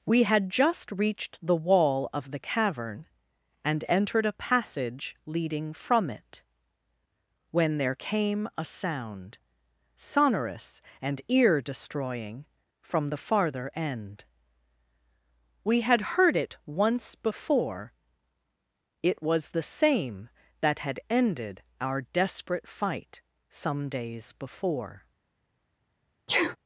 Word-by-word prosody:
We 240 +2 +6
had 210 -4 +4
just 275 - +2
reached 210 +1 -1
the 175 +1 +4
wall 160 -6 +4
of 140 -2 -6
the 145 - -6
cavern 120 - -1 0.6
and 155 +1 0
entered 205 +4 +3
a 210 - +1
passage 140 - -1
leading 155 -1 -3
from 220 - +2
it, 105 - -12 1.1
when 160 -2 +3
there 135 -2 +1
came 210 - -1
a 160 - -3
sound, 115 - -6 0.6
sonorous 285 - +1 0.2
and 135 0 -3
ear 235 - +6
destroying, 130 -2 -6 0.4
from 155 -4 -1
the 150 - -3
farther 150 - 0
end. 115 -11 -6 1.4
We 230 +3 +4
had 240 -1 +5
heard 360 - +5
it - - -1
once 215 +10 +1
before; 230 +7 -1 1.1
it 180 - +2
was 160 0 0
the 165 - -1
same 150 - +1 0.3
that 150 -1 +3
had 135 -3 -4
ended 175 - +1 0.2
our 130 +2 -2
desperate 180 +5 -1
fight - - -5 0.3
some 145 0 -3
days 115 -4 -6
before. - - -5
160 Hz, 110 wpm, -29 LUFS, 135-210 Hz, 1.4 s, We